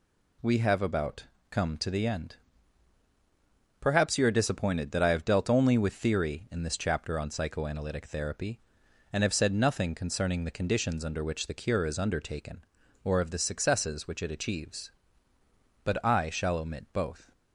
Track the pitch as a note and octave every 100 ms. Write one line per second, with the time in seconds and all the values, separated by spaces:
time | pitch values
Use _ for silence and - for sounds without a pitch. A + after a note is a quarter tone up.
0 | _ _ _ _ A#2 A#2 A2+ G2 F#2+ D#2
1 | D2 - - _ _ - E2+ D2+ - F#2+
2 | A2+ G2 E2 - _ _ _ _ _ _
3 | _ _ _ _ _ _ _ _ C#3 D#3
4 | D#3+ - B2 A2 G#2 F#2+ G2+ F2 C#2+ F2
5 | E2+ E2+ - G2 - B2+ C3 B2 G2+ -
6 | A#2 G#2 D#2+ D2 - E2+ E2 - F2+ D#2+
7 | - D#2+ D2 - D#2+ - D2+ D2+ D2+ D2
8 | - D2+ D2+ - G2+ A2+ _ _ _ _
9 | _ G2+ G2+ - G#2 G2+ C3 - F2+ D#2+
10 | F2 - F#2+ F2 E2+ - F2+ A#2 - D#2+
11 | D#2 D#2 D#2 D#2+ - - - A2+ D#2+ E2
12 | G#2 F2+ - D2+ - - _ _ _ _
13 | G2+ F#2 E2 E2+ - - - C3+ D#2+ D2+
14 | - E2 E2 D#2 - F2+ - - - _
15 | _ _ _ _ _ _ _ _ - G2
16 | A2+ A2+ D#2+ - F#2 F2 D#2+ D2+ - G2+
17 | D#2+ D#2+ - _ _